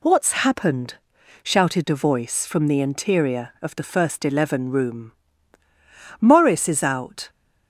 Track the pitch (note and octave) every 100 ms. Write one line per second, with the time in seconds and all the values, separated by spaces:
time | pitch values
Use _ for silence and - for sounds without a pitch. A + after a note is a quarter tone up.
0 | D#4+ F4+ - - C4+ - F3+ C3 B2 -
1 | _ _ _ - - G3 F3 F#3 D3 C#3+
2 | D3+ B2+ A#2 - - E3+ D3 C#3+ C#3 C3+
3 | - F#3 C#3+ B2 A#2+ _ D3+ - - F#3+
4 | E3 - D3+ C#3+ D3+ C3+ B2+ C3+ B2+ A#2
5 | A2+ _ _ _ _ _ _ _ _ -
6 | - - A3 D#4 D#4 E3 - D#3 C#3+ C3
7 | B2+ - - _ _ _